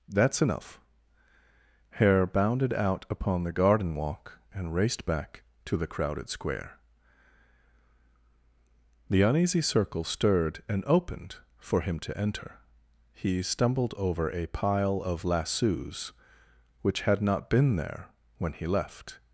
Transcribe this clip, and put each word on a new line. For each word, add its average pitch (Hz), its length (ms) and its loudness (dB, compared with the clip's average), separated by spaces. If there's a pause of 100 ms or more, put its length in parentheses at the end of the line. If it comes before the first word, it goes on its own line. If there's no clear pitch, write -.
"That's 107 340 2
enough!" - 400 -2 (1080)
Hare 98 340 6
bounded 117 480 0
out 95 340 0
upon 90 360 -2
the 85 80 -4
garden 92 420 4
walk - 460 -6 (140)
and 87 200 -6
raced 98 300 0
back - 400 -4 (220)
to 101 100 -2
the 82 120 -2
crowded 73 420 -4
square. 55 500 -8 (2250)
The 98 120 6
uneasy 160 400 4
circle 95 440 0
stirred 87 640 2
and 98 160 -2
opened - 500 -2 (220)
for - 240 -2
him 80 180 -4
to - 160 -8
enter. - 440 -4 (520)
He 92 300 -2
stumbled 123 560 0
over 85 340 0
a 85 140 -4
pile 98 560 -2
of 90 240 -4
lassoes 85 880 -2 (680)
which - 220 -2
had 101 200 2
not 101 280 0
been 127 260 4
there - 340 -6 (280)
when 82 160 -4
he - 120 -8
left. - 540 -4 (140)